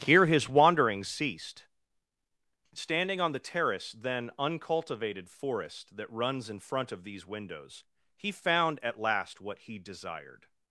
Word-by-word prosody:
Here 180 +7 +10
his 155 -8 +3
wanderings 135 - +6
ceased. - - -5 1.1
Standing 180 +3 -1
on 170 -3 +1
the 130 - -5
terrace - - -2
then 120 +2 -5
uncultivated 155 - -3
forest - - -7
that - - -10
runs 120 +1 -3
in 105 - -9
front 130 +5 -5
of 90 - -11
these 100 -3 -14
windows, 105 -1 -12 0.3
he 205 - -4
found 170 -5 +2
at 115 -2 -4
last 110 0 -1
what - - -10
he 110 - -13
desired. 95 -3 -13
130 Hz, 140 wpm, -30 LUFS, 105-160 Hz, 1.1 s, Here